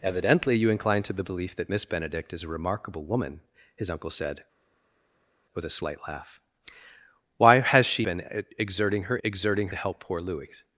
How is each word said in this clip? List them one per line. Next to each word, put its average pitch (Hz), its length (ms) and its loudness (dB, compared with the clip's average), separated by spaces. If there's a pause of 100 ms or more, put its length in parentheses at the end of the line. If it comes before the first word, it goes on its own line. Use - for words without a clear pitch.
Evidently 98 540 4
you 113 140 4
incline 104 340 2
to 101 100 -6
the 95 100 -4
belief 90 320 -6
that 85 140 -6
Miss 101 160 -2
Benedict 82 480 -6
is 80 100 -8
a 82 40 -10
remarkable 82 580 -6
woman," 80 360 -4 (340)
his 98 140 -6
uncle 82 200 -6
said, 71 340 -4 (1120)
with 85 100 -8
a 80 40 -8
slight 76 300 -6 (100)
laugh." 73 320 -14 (960)
Why 120 240 8
has 127 260 6
she - 180 0
been 95 420 -6 (140)
exerting 101 460 0
her 123 200 -2
exerting 101 460 0
to 95 80 -8
help - 240 -6
poor 87 200 -6
Louis?" 85 440 -8 (140)